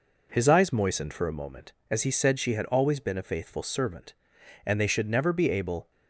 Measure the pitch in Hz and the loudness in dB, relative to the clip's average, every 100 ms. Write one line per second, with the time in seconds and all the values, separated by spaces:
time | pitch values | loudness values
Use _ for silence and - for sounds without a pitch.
0 | _ _ _ - 123 170 190 113 98 - | _ _ _ 0 6 6 6 2 0 -2
1 | 76 - 85 78 71 65 - _ _ 110 | -6 -4 -4 -4 -8 -12 -20 _ _ -4
2 | 139 - 139 131 127 110 - 127 139 143 | -2 2 2 2 -2 -2 0 2 2 0
3 | - 95 - 85 - 78 - - 123 85 | -2 -4 -4 -6 -6 -8 -4 -2 -4 -6
4 | - _ _ _ - - - 104 104 - | -18 _ _ _ -20 -12 -2 0 2 0
5 | 107 113 160 175 160 95 90 85 - _ | 0 0 0 0 0 0 -2 -6 -8 _